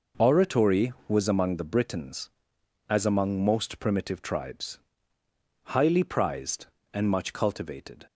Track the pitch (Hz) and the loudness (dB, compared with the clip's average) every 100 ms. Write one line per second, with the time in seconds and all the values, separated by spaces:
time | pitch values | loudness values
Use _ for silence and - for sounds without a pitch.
0 | _ - 117 160 190 123 107 95 120 - | _ 2 4 4 4 4 4 4 0 -6
1 | - 107 101 98 92 85 78 110 120 90 | 0 0 2 0 0 -2 -2 -2 -2 -6
2 | 67 65 - _ _ _ _ _ - 107 | -10 -14 -16 _ _ _ _ _ -2 0
3 | 104 101 98 98 98 113 - - 110 98 | 2 2 0 0 0 0 -4 -6 -2 -2
4 | - 92 - 82 65 - - - _ _ | -4 -8 -4 -6 -6 -12 -14 -14 _ _
5 | _ _ _ _ _ _ - 123 156 175 | _ _ _ _ _ _ -2 2 2 2
6 | 180 - 90 69 67 - - _ _ 104 | -2 -2 -2 -2 -8 -10 -12 _ _ -2
7 | 104 95 - - 107 - 78 69 - 57 | 0 0 -2 -2 -2 -2 -10 -10 -14 -20
8 | - | -20